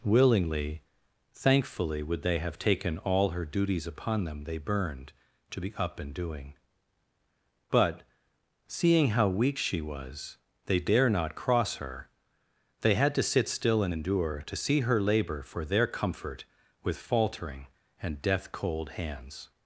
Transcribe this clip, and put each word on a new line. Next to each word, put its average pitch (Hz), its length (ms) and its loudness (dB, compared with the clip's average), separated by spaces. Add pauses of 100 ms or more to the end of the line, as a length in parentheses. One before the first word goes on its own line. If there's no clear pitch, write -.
Willingly, 90 760 4 (500)
thankfully 98 680 2
would 80 220 -2
they 87 160 2
have 82 180 -4
taken 90 400 0
all 95 320 2
her 85 160 -2
duties 95 400 0
upon 107 380 -4
them; 76 220 -6
they 82 120 -4
burned 78 560 -4 (380)
to 98 100 -6
be 95 160 -6
up 90 220 -4
and 71 120 -6
doing. 73 440 -6 (1120)
But, 92 320 4 (680)
seeing 165 420 4
how 107 180 4
weak 117 320 0
she - 240 -4
was, 71 560 -10 (300)
they 92 120 2
dare 113 300 4
not 87 260 0
cross 120 420 0
her; 65 320 -10 (720)
they 107 160 4
had 139 200 2
to 131 80 0
sit - 260 2
still 113 340 0
and 90 100 0
endure 80 520 -2
to - 140 -8
see 147 240 0
her 117 200 2
labor 98 400 2
for 80 240 -8
their 104 220 2
comfort 87 580 -4 (380)
with 85 160 -2
faltering 80 640 -2 (340)
and 76 220 -6
death 95 320 0
cold 80 380 -4
hands. 71 580 -10 (160)